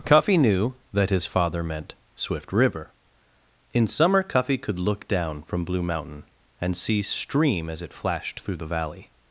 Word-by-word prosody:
Cuffy 155 +6 +6
knew 115 - +3 0.2
that 100 -1 +2
his 95 -4 +2
father 85 -1 0
meant 80 -2 -7 0.2
Swift - - -3
River. - - +1 0.8
In 120 -2 +3
summer 185 - +5
Cuffy 135 -6 +1
could 105 -6 -5
look 105 +3 -2
down 80 -6 -2
from 90 +1 -4
Blue 90 +1 -2
Mountain 80 -3 -5 0.3
and 90 0 -1
see 105 +4 +3
stream 105 - +1
as 80 +1 -6
it 85 - -10
flashed - - -4
through - - -6
the - - -8
valley. 80 -1 -5
90 Hz, 170 wpm, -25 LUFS, 85-120 Hz, 0.8 s, Cuffy